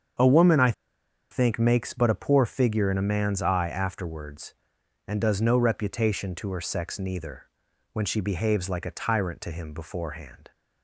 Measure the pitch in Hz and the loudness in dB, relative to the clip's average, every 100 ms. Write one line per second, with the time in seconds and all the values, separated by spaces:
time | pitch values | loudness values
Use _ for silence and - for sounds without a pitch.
0 | _ - 131 147 175 151 127 - _ _ | _ 2 6 8 6 6 4 0 _ _
1 | _ _ _ - 123 110 117 120 - - | _ _ _ 0 0 2 2 2 0 0
2 | 117 110 - 143 120 - 123 107 98 95 | 0 0 2 2 2 2 0 2 2 2
3 | 101 104 104 95 90 92 85 73 95 - | 0 0 0 0 0 0 -2 -2 -4 -4
4 | 87 80 76 71 - _ _ _ _ _ | -8 -8 -10 -14 -18 _ _ _ _ _
5 | - 104 110 98 113 123 117 110 101 - | -6 0 0 2 2 4 2 0 -4 0
6 | 113 101 98 87 101 92 - 92 82 - | 0 0 -6 -6 -6 -6 -6 -6 -6 -6
7 | 95 90 78 65 _ _ _ _ _ 110 | -6 -6 -8 -14 _ _ _ _ _ -4
8 | 104 110 98 85 110 104 87 90 90 - | -2 -2 -2 -2 0 0 -2 -6 -6 -6
9 | - 110 92 78 - 82 78 76 80 87 | -2 -2 -2 -6 -10 -8 -10 -10 -10 -8
10 | 82 76 67 58 - _ _ _ | -8 -10 -16 -18 -20 _ _ _